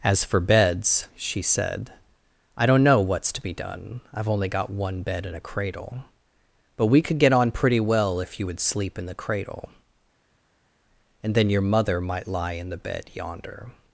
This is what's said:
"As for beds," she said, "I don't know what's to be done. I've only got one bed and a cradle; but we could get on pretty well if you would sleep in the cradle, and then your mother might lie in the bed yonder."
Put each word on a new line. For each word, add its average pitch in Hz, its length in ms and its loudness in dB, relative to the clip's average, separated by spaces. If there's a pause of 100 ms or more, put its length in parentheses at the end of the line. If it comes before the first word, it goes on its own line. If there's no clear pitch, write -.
"As 98 200 2
for - 160 0
beds," 95 760 2
she - 260 -6
said, 95 500 -2 (640)
"I 120 100 2
don't 131 180 6
know 135 160 6
what's 92 320 -2
to - 100 -8
be 90 100 -6
done. 95 480 -10 (140)
I've 107 140 -2
only 101 200 0
got 98 220 -4
one 95 320 -4
bed 92 240 -4
and 87 80 -8
a 85 60 -10
cradle; 101 640 -8 (720)
but 113 100 2
we 139 160 6
could 160 160 -2
get 139 140 6
on 123 180 4
pretty 120 300 2
well 107 400 2
if - 180 -8
you 98 80 -2
would 87 160 -6
sleep - 380 -2
in 90 80 -8
the 92 80 -10
cradle, - 560 -6 (1500)
and 107 100 -2
then 104 160 4
your 101 120 2
mother 101 380 2
might 90 280 -6
lie 87 240 -4
in 87 180 -8
the 87 60 -6
bed 90 380 -10
yonder." 85 540 -12 (260)